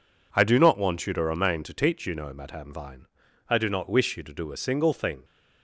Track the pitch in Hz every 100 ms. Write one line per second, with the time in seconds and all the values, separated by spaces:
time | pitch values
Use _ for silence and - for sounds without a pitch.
0 | _ _ _ - 104 123 165 113 98 85
1 | - 85 80 82 95 82 76 - 156 170
2 | - 78 73 69 71 78 71 76 71 65
3 | - _ _ _ _ 117 107 98 - 117
4 | - - 76 73 78 69 - 139 160 -
5 | 92 69 - _ _ _